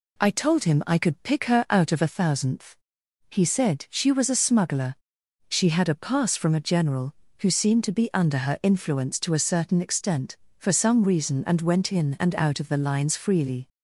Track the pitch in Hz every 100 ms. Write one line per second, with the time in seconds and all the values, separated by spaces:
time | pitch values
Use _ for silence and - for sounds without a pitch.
0 | _ _ 208 - 294 330 170 147 - 170
1 | 175 143 - 294 - 240 - 196 160 156
2 | 160 - 170 139 131 - - - _ _
3 | _ _ _ - 170 - 247 139 - -
4 | 277 269 254 247 - 233 175 135 131 -
5 | _ _ _ _ _ - 185 160 170 147
6 | - 277 247 - 165 156 - 170 160 131
7 | 131 - - _ 190 - 208 233 220 180
8 | 226 190 165 139 135 143 196 190 - 139
9 | 131 - - 156 - 175 160 175 180 -
10 | - 151 131 - - _ - 165 226 240
11 | 196 180 147 135 - 170 165 175 185 190
12 | 147 135 180 - 156 143 143 143 143 139
13 | 143 - - 185 135 127 127 _